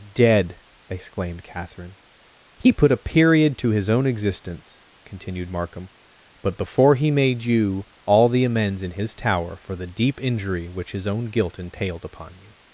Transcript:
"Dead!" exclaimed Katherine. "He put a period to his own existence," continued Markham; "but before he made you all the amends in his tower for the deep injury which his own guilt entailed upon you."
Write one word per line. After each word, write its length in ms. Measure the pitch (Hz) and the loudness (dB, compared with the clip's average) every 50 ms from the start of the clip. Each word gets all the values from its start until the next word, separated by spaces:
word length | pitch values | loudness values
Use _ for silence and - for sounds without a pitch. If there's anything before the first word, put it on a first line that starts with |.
| 104 101 - | -20 -10 2
"Dead!" 440 | - 120 117 110 104 90 85 - - _ _ _ _ _ _ | 4 6 6 6 4 2 0 -6 -16 _ _ _ _ _ _
exclaimed 540 | 95 90 - - - - 92 87 85 85 - | -12 -12 -12 -12 -8 -6 -6 -6 -8 -12 -14
Katherine. 540 | - - 90 87 85 - - 87 90 95 _ _ _ _ _ _ _ _ _ _ _ _ | -12 -12 -12 -12 -12 -14 -16 -16 -18 -18 _ _ _ _ _ _ _ _ _ _ _ _
"He 180 | _ - 262 - | _ 2 2 4
put 180 | - 147 139 | 4 4 4
a 60 | 131 | 4
period 600 | - _ - - 160 160 165 160 156 156 151 135 - | 0 _ 0 2 4 6 6 6 6 4 2 2 0
to 100 | - 117 | 0 0
his 180 | 107 107 95 | 0 2 2
own 200 | 101 113 123 135 | 2 0 2 2
existence," 720 | 135 123 104 101 101 92 - - 92 87 - - - - - - _ _ _ _ | 0 -2 0 -2 -4 -4 -4 -10 -12 -12 -12 -14 -20 -20 -20 -20 _ _ _ _
continued 440 | - 104 92 - 95 92 90 90 90 | -18 -16 -14 -10 -8 -8 -8 -6 -6
Markham; 420 | 92 87 87 85 - 90 92 95 _ _ _ _ _ _ _ _ _ _ | -4 -6 -6 -6 -8 -14 -16 -16 _ _ _ _ _ _ _ _ _ _
"but 160 | - 101 92 | -6 -6 -4
before 380 | - 101 - - - 131 143 143 | -4 -8 -2 2 4 6 6 6
he 160 | 123 151 151 | 4 2 0
made 320 | 147 143 135 131 127 120 113 | 2 2 2 2 0 -2 0
you 420 | 120 117 113 107 98 95 98 98 _ _ _ _ | 2 2 2 2 2 0 -4 -6 _ _ _ _
all 220 | - 104 107 117 120 | 4 4 6 6 4
the 140 | 120 127 127 | 4 2 2
amends 360 | 123 117 113 107 101 98 95 | 2 0 0 0 0 -2 -4
in 100 | 95 90 | -6 -8
his 220 | 80 95 104 113 - | -6 -6 -6 -6 -6
tower 440 | - - 117 98 87 85 87 85 | -4 -2 0 0 0 -2 -6 -10
for 180 | - - - 95 | -14 -10 -10 -8
the 100 | 90 92 | -8 -8
deep 360 | 87 87 - 117 135 139 - | -10 -4 -2 -2 -2 -2 -4
injury 480 | 127 131 120 110 98 98 92 87 85 87 | -4 -4 -4 -4 -4 -4 -4 -4 -6 -8
which 240 | 87 92 87 - - | -8 -10 -10 -8 -8
his 120 | 101 92 | -6 -4
own 200 | 101 101 110 120 | -4 -4 -4 -6
guilt 340 | 113 107 117 98 87 - - | -4 -2 -2 -2 -2 -4 -10
entailed 460 | 90 87 - - 104 92 85 85 - | -12 -12 -8 -6 -6 -6 -6 -8 -12
upon 320 | - - - - - 90 | -14 -14 -16 -18 -18 -18
you." 160 | 92 95 104 - _ _ _ | -20 -20 -20 -20 _ _ _